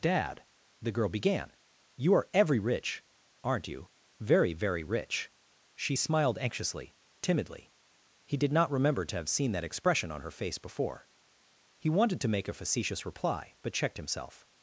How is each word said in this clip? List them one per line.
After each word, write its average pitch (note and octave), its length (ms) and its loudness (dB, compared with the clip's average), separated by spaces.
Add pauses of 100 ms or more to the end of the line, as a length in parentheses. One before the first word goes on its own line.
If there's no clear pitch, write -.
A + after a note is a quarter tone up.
'Dad,' D3+ 420 0 (380)
the A2+ 100 -2
girl G#2 180 2
began, G#2+ 440 0 (420)
'you C#3+ 200 2
are E3+ 180 2
every E3+ 240 6
rich, G#2+ 460 -2 (400)
aren't B2 240 -2
you? D2+ 200 -8 (320)
very, A#2 320 4
very E2+ 320 0
rich?' E2+ 460 -4 (460)
She - 200 -4
smiled C#3 460 2
anxiously, - 560 -6 (260)
timidly. G2+ 520 -2 (520)
He D3 120 -2
did C#3 160 2
not D#3 180 4
remember C3+ 340 4
to F2+ 120 -4
have E2 100 -4
seen C3+ 240 0
that F2 140 0
expression D3 440 0
on D2+ 120 -6
her D#2+ 100 -10
face F#2 260 -6
before. - 520 -6 (680)
He - 120 -2
wanted F#3 320 2
to A#2 80 0
make G2+ 180 0
a G#2 60 -6
facetious - 520 -4
reply, F#2+ 560 -4
but A#2 120 -6
checked - 240 -4
himself. - 500 -8 (160)